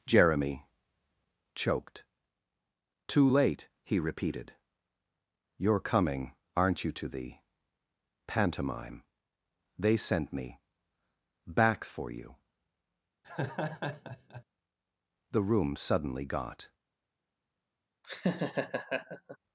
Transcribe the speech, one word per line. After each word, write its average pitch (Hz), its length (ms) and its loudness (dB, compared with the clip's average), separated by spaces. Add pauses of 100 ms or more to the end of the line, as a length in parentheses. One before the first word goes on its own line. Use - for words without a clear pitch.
Jeremy 73 580 6 (880)
choked. - 520 -4 (1000)
"Too 139 220 6
late?" 123 400 2 (160)
he 98 160 0
repeated. 78 540 -4 (1040)
"You're 101 220 2
coming, 69 540 0 (220)
aren't 92 280 2
you 80 80 -2
to - 160 -8
the 64 320 -10 (840)
Pantomime? 64 800 -2 (720)
They 107 180 4
sent 85 360 -2
me 65 280 -8 (880)
back 110 380 2
for 65 260 -8
you." 58 260 -14 (3000)
The 107 120 2
room 95 320 2
suddenly 71 500 -2
got 65 440 -8 (2750)